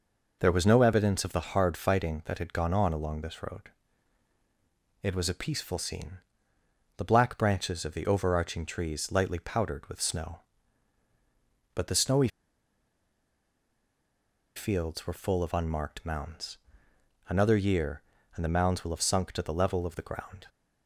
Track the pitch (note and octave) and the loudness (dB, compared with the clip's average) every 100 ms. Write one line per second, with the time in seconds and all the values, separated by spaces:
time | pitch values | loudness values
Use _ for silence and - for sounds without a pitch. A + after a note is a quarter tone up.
0 | _ _ _ _ F#2+ F2 F#2 A#2+ A#2+ G#2+ | _ _ _ _ 2 4 6 8 8 6
1 | G#2 F#2+ F#2 F2 - G2 F#2 E2 - G2 | 2 0 -2 -4 -2 0 0 0 0 0
2 | E2+ D#2 - F2+ E2+ - E2+ F#2+ F#2+ D#2 | 0 -6 -6 -8 -6 -2 0 2 0 0
3 | D2+ D#2 D#2+ - - G2 - _ _ _ | -4 -6 -8 -10 -12 -12 -18 _ _ _
4 | _ _ _ _ _ _ _ _ _ _ | _ _ _ _ _ _ _ _ _ _
5 | G2+ F2+ F2 F2 - D3 - F2+ - F2 | -2 0 -2 -4 -6 -6 -4 -6 -6 -8
6 | - F#2 _ _ _ _ _ _ _ - | -10 -14 _ _ _ _ _ _ _ -10
7 | F2 A2+ B2 - G#2+ F#2+ - E2+ D#2 E2 | 4 4 4 2 2 2 -2 -6 -6 -4
8 | F#2 G2 F#2 F2 E2+ F2 D#2+ - E2 D2+ | 0 2 2 2 0 -6 -6 -4 -4 -4
9 | - F#2 F#2+ E2+ - A2+ F2+ C#2+ - - | 0 0 0 -4 -2 -2 -2 -4 -10 -6
10 | - F2+ D#2 E2 _ _ _ _ _ _ | -4 -4 -8 -12 _ _ _ _ _ _
11 | _ _ _ _ _ _ _ - - F#2 | _ _ _ _ _ _ _ -6 -2 0
12 | - C3+ B2+ _ _ _ _ _ _ _ | 2 4 2 _ _ _ _ _ _ _
13 | _ _ _ _ _ _ _ _ _ _ | _ _ _ _ _ _ _ _ _ _
14 | _ _ _ _ _ - - F#2 D#2+ - | _ _ _ _ _ -8 -2 0 -2 -6
15 | - E2+ - F#2 E2+ F2 D#2+ D#2 D2 - | -8 -6 -2 0 0 -2 -2 -2 -4 -8
16 | E2 D2+ D2+ D#2+ - - _ - _ _ | -6 -6 -8 -12 -14 -14 _ -20 _ _
17 | _ _ - F2+ G#2 G#2+ G2 F#2 D2 C#2+ | _ _ -2 2 4 4 4 2 0 -6
18 | _ _ _ - D#2+ F2 F2+ F#2 F2 E2 | _ _ _ -4 0 2 2 2 -4 -4
19 | - F#2+ F2+ - E2 D#2+ G2 F#2 F2 - | 0 0 0 -6 -4 0 0 0 -4 -8
20 | - - - F#2 - _ _ _ | -10 -10 -10 -18 -20 _ _ _